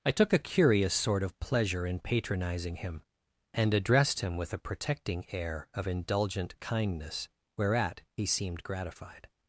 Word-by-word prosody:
I -, -, +3 dB
took 215 Hz, 0 st, +5 dB
a 185 Hz, -, +8 dB
curious 110 Hz, -, +5 dB
sort 100 Hz, -2 st, +3 dB
of 95 Hz, -2 st, -4 dB
pleasure 100 Hz, -8 st, 0 dB
in 90 Hz, 0 st, -3 dB
patronizing 90 Hz, -7 st, -2 dB
him, 80 Hz, -2 st, -8 dB, 0.5 s
and 110 Hz, -1 st, +3 dB
addressed 120 Hz, +7 st, +5 dB
him 90 Hz, -3 st, -3 dB
with 85 Hz, -1 st, -5 dB
a -, -, -3 dB
protecting 115 Hz, -, -4 dB
air 80 Hz, -5 st, -5 dB
of 100 Hz, -1 st, -4 dB
indulgent 95 Hz, 0 st, -2 dB
kindness 95 Hz, -9 st, -3 dB, 0.3 s
whereat 110 Hz, +3 st, +1 dB, 0.2 s
he 105 Hz, -, -2 dB
seemed 90 Hz, -3 st, 0 dB
gratified. 95 Hz, -3 st, -9 dB
95 Hz, 150 wpm, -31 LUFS, 90-110 Hz, 0.5 s, a